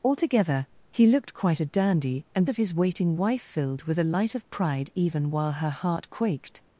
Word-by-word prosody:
Altogether, 235 - +2 0.2
he 235 - +6
looked 265 +5 +4
quite 170 -5 +1
a 160 - 0
dandy, 150 -6 0
and 185 -2 +2
of 255 - -1
his 210 -7 0
waiting 175 -1 +1
wife 225 +7 0
filled 135 -3 -4
with 160 +1 -2
a 170 - +3
light 195 +9 0
of 245 - -7
pride 145 -8 -2
even 155 -5 0
while 150 0 -1
her 155 +1 -2
heart 170 +3 -3
quaked. 205 - -4
175 Hz, 195 wpm, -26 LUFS, 150-205 Hz, 0.2 s, he